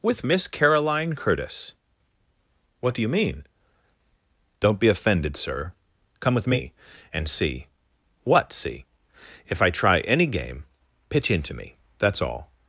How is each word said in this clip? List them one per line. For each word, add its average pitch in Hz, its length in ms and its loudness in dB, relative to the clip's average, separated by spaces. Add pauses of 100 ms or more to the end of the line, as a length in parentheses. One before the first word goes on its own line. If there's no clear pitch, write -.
"With 120 200 0
Miss 175 240 2
Caroline 151 640 2
Curtis." - 600 -2 (1040)
"What 123 160 -2
do 117 80 -2
you 107 60 0
mean?" 117 360 -2 (1120)
"Don't 104 200 2
be 117 80 4
offended, 90 500 2
sir. 73 360 -6 (480)
Come 127 140 0
with 120 120 -2
me, - 280 -2 (400)
and 78 160 -4
see 65 380 -2 (580)
what 151 260 2
see. - 360 -6 (600)
If - 140 -4
I 92 100 4
try 90 300 2
any 156 260 2
game, 65 380 -6 (440)
pitch 120 220 0
into 85 220 -2
me, - 240 -14 (200)
that's 101 240 2
all." 62 300 -6 (180)